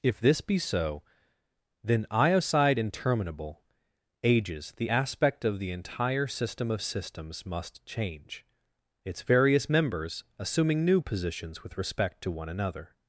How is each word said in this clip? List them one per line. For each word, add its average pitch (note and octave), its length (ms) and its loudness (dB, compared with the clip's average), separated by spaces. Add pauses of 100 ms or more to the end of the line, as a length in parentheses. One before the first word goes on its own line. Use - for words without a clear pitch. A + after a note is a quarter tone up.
If B2+ 160 0
this C#3 220 6
be G3+ 160 0
so, D#2+ 460 -2 (800)
then A2 260 0
ioside C#3+ 720 4
interminable F#2 840 -4 (600)
ages G2 540 2
the A#2 120 -4
aspect C3+ 560 0
of G2+ 160 0
the F#2 120 -4
entire B2+ 560 -2
system A#2 440 -4
of G#2 100 -2
systems - 640 -8
must F2 400 -6
change, E2+ 600 -8 (580)
its - 180 -8
various C3+ 460 4
members G#2+ 560 0 (140)
assuming D#3+ 480 0
new F#3 160 4
positions F2 640 -4
with - 140 -10
respect - 460 -2
to F#2 80 -2
one D#2+ 160 -6
another. E2+ 480 -4 (120)